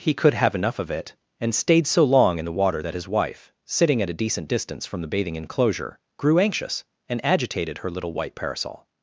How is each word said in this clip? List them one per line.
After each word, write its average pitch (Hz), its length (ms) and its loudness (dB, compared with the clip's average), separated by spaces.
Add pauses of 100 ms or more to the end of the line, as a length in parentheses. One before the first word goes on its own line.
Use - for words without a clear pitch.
He 156 120 2
could 147 180 6
have 113 220 2
enough 98 240 -2
of 87 100 -6
it, 78 240 -6 (260)
and 113 140 -2
stayed 165 320 2
so - 180 2
long 123 360 4
in 80 60 -4
the 85 60 -4
water 87 300 0
that 80 160 -6
his 90 140 -8
wife, 90 420 -4 (140)
sitting 143 360 2
at 90 80 0
a 87 40 -4
decent 87 340 -4
distance 92 400 -4
from 92 140 -6
the 80 80 -6
Bathing 92 260 -2
Enclosure, 80 640 -2 (180)
grew 156 220 4
anxious, - 460 -2 (240)
and 120 160 -4
agitated 110 540 0
her 92 120 -4
little 87 220 -6
white 78 240 -6
parasol. - 500 -8 (160)